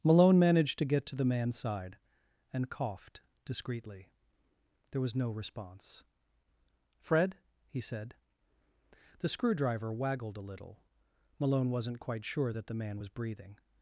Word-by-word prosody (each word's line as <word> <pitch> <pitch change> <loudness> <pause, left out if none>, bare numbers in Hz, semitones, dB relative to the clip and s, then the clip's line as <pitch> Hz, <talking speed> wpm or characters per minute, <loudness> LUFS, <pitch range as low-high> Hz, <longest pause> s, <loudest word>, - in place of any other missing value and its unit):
Malone 180 +3 +10
managed 170 -5 +6
to 155 - +2
get 145 0 +2
to - - -7
the 135 0 +1
man's 120 -1 +1
side, 100 -6 -5 0.5
and 130 -1 -2
coughed 120 -9 -7 0.2
discreetly. 110 -6 -7 0.8
There 135 - -2
was 130 -2 -2
no 130 -2 0
response. 105 -3 -10 1.0
"Fred?" 175 - +3 0.3
he 135 - -5
said. 115 0 -8 1.0
The - - -1
screwdriver 125 - 0
waggled 120 -3 -3
a - - -9
little. 100 -1 -13 0.6
Malone 135 -3 +2
wasn't 120 -1 -3
quite 115 -4 -6
sure 140 -6 -1
that 110 0 -8
the 115 - -8
man 105 -2 -5
was 100 -1 -9
breathing. 105 -2 -8
120 Hz, 140 wpm, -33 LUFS, 110-135 Hz, 1.0 s, Malone